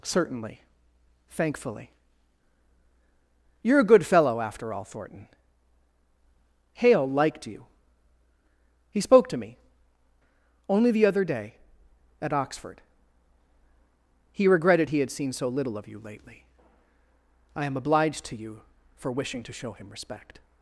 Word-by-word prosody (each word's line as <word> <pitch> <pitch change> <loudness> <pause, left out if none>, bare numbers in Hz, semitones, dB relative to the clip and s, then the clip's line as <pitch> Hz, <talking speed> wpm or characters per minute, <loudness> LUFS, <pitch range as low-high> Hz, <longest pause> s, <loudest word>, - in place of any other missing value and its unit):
"Certainly; 125 - -4 0.7
thankfully. 65 - -6 1.7
You're 270 +5 +4
a 275 - +3
good 225 -2 +8
fellow, 145 -11 +3
after 110 +1 -8
all, 100 - -9
Thornton. - - -16 1.5
Hale 235 - +4
liked 150 +2 -1
you. 105 -3 -16 1.3
He 205 - -3
spoke 255 +5 +7
to - - -6
me, 115 +1 -12 1.1
only 220 +5 +3
the 220 -1 +4
other 200 -1 +2
day, 120 - -7 0.7
at - - -5
Oxford. - - -6 1.5
He 200 -2 +1
regretted 175 -4 +4
he 150 +1 -1
had 135 - -2
seen 140 -3 -6
so 125 - -5
little 125 -3 -5
of 105 - -13
you 105 -1 -17
lately. 105 0 -20 1.1
I 145 - -4
am 135 -1 -6
obliged 155 +2 0
to 125 - -11
you 110 -1 -15 0.4
for - - -8
wishing - - -6
to - - -15
show - - -11
him - - -20
respect." - - -16
145 Hz, 125 wpm, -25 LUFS, 115-190 Hz, 1.7 s, good